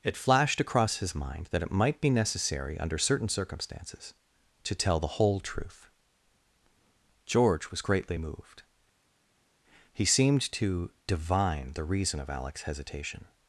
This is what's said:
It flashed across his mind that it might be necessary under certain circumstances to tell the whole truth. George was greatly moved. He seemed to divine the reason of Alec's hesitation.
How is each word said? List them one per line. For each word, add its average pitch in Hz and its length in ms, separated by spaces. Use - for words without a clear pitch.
It - 140
flashed 131 420
across 117 380
his 92 160
mind 73 380
that 87 100
it 82 100
might 110 300
be 151 80
necessary 78 720
under 80 180
certain 113 320
circumstances - 880
to - 100
tell 85 260
the 85 160
whole 104 240
truth. - 500
George 113 440
was - 120
greatly 92 400
moved. - 460
He 110 120
seemed 135 480
to 92 400
divine 82 680
the 80 100
reason 92 360
of 67 100
Alec's 67 320
hesitation. 71 640